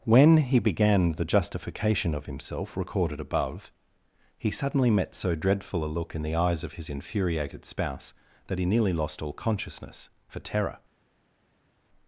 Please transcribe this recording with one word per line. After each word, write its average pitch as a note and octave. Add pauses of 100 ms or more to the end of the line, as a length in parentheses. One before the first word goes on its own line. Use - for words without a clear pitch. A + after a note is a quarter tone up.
When C#3+
he C3
began G2+
the E2
justification G2
of C#2+
himself D2
recorded E2+
above, D2+ (640)
he -
suddenly C3+
met G2+
so F2
dreadful F#2
a D#2
look E2
in D#2+
the D#2
eyes E2+
of D#2+
his D#2+
infuriated D2+
spouse - (320)
that F#2
he F2+
nearly G2+
lost D#2
all D2+
consciousness, - (180)
for -
terror! - (1300)